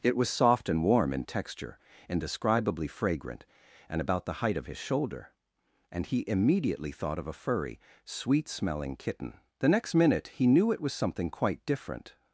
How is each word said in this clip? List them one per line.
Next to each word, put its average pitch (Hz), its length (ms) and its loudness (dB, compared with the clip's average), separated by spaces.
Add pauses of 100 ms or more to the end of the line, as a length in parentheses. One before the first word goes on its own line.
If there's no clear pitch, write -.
It 123 140 2
was 123 120 0
soft 120 380 2
and 80 160 2
warm 90 300 4
in 65 120 -2
texture, - 520 -8 (320)
indescribably 90 800 0
fragrant, 71 580 -4 (420)
and 82 140 -2
about 92 240 -2
the - 160 -6
height 107 160 0
of 71 80 -4
his 71 140 -10
shoulder; 117 500 -4 (640)
and 87 160 -4
he 123 200 -2
immediately 104 640 2
thought 76 280 -4
of 71 80 -8
a 78 60 -8
furry, 80 460 -4 (240)
sweet - 460 -2
smelling 73 460 -4
kitten. - 440 -8 (200)
The 135 100 4
next 208 260 0
minute 160 360 4
he - 180 2
knew 180 240 6
it - 80 -2
was 147 140 -4
something 90 360 -2
quite 98 360 -2
different. - 500 -6 (180)